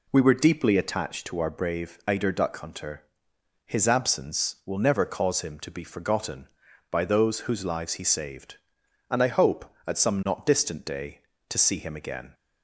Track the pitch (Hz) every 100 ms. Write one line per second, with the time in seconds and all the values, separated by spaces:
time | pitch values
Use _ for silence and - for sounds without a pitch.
0 | _ 139 131 127 156 156 120 95 90 98
1 | 85 - - 87 80 78 87 85 85 -
2 | - 101 98 92 85 - 78 - 76 73
3 | _ _ _ _ _ _ _ 117 101 127
4 | 123 - 67 82 - - - 95 127 -
5 | 90 - 95 90 85 78 - 87 82 -
6 | 85 107 - 65 67 _ _ - _ 85
7 | 90 104 110 110 - 110 92 82 85 -
8 | 92 - 73 67 - - _ _ _ _
9 | _ 123 123 - 151 82 - _ - 87
10 | 117 98 95 - - 139 - 78 - 69
11 | 73 - _ _ _ - - 90 82 78
12 | 71 65 64 _ _ _